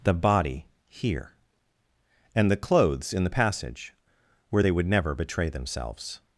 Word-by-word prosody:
The 100 - +4
body 85 -6 +1 0.2
here, - - -5 1.0
and 105 -3 +4
the 100 - +3
clothes 75 - +2
in 95 - 0
the 90 - 0
passage, 100 - -2 0.6
where 105 0 +3
they 100 -2 +5
would 90 0 +1
never 90 -7 +2
betray 85 +1 -3
themselves. 65 -3 -8
90 Hz, 140 wpm, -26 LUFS, 75-105 Hz, 1.0 s, they